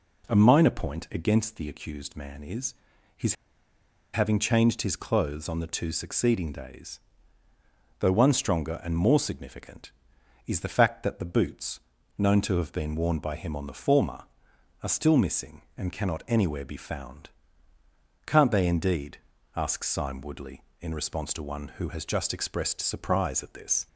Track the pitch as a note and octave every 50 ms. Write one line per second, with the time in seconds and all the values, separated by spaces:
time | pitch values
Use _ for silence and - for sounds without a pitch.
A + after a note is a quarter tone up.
0 | _ _ _ _ _ - A#2 G#2 G#2 A#2 C3+ D#3 E3+ B2+ B2 - - D2 C#2+ E2
1 | - - - E2+ E2 G#2+ G#2+ A2 G#2+ - - - D#2+ D2 C#2+ - - D#2+ D2+ D2
2 | C#2+ - - D#2 C#2+ C#2+ C#2 C#2+ D2 D2 F#2+ B2 C3+ - - _ _ _ _ _
3 | _ _ _ _ - A2 - _ _ _ _ _ _ _ _ _ _ _ _ _
4 | _ _ - A#2 G#2 G2+ G#2+ G2+ - - A#2+ A2+ A2+ A#2 A2 - - G2+ - -
5 | - - A#2 G#2+ E2 D2 D2 D#2 D2+ - E2 E2 E2 D#2+ - - F2+ D#2+ D#2+ -
6 | - E2+ - - - A#2+ A#2 G2 E2+ D2+ C#2+ C#2+ C2 C2 C#2 - - - - -
7 | _ _ _ _ _ _ _ _ _ _ _ _ _ _ _ _ _ _ _ _
8 | - F#2+ F#2+ G#2 B2+ D3 C#3 - - - F#2 E2 D2 D2+ E2 - - - E2 E2
9 | F2+ A2+ D3 C#3+ - - F2 C#2 - C2+ - - - - - - - - _ _
10 | _ _ _ _ _ _ _ _ _ - G#2 E2+ - - - - A#2 A2+ - -
11 | - G#2 - - - F2 - B2 F#2 C#2 - - - - - - _ _ _ _
12 | _ _ _ - G2+ G2+ G2+ G2+ F#2+ - G2 F2 E2 D2+ - F2 D#2 D#2 D#2 D#2+
13 | E2 E2+ E2 D2+ D2+ D#2 D2 D2 - F2+ D2+ D2 C#2+ C#2+ C2 - - - C#3+ C#3+
14 | G2+ C2+ C2 C2 - _ _ _ _ _ _ _ _ _ _ _ - - - -
15 | - D#3 D#3+ C#3 G2 D#2+ - - - C2+ D2+ D2 _ _ _ - F#2+ F2+ - -
16 | G#2+ F#2 E2 D2 - - A#2+ A2+ G2+ D#2+ D2 C#2+ C#2 C2+ C#2+ C#2 - - E2 C#2+
17 | C2+ B1 B1+ D2 D2+ - _ _ _ _ _ _ _ _ _ _ _ _ _ _
18 | _ _ _ _ _ - - D#3 C#3+ A#2+ G#2+ G2+ F2+ F2 F2 E2 D#2+ F#2 F2+ D2+
19 | C#2+ C#2+ - - _ _ _ _ _ _ _ E2 D#2 - - - - - - F2
20 | D2 C#2 C2 C2+ C#2 D2 C#2+ D2 C#2 C2+ C#2 - _ _ _ _ - E2 D#2+ D#2
21 | - - - D#2+ D2 C#2+ - - D2+ C#2+ C#2+ D2 D2 D2 - - E2+ D#2 D2+ D#2+
22 | - - - F#2+ - - - - - - - F2 D#2+ - - - - - - G2+
23 | - - F#2 F#2+ F#2 D2+ C2 - - - _ - - - - - - _ _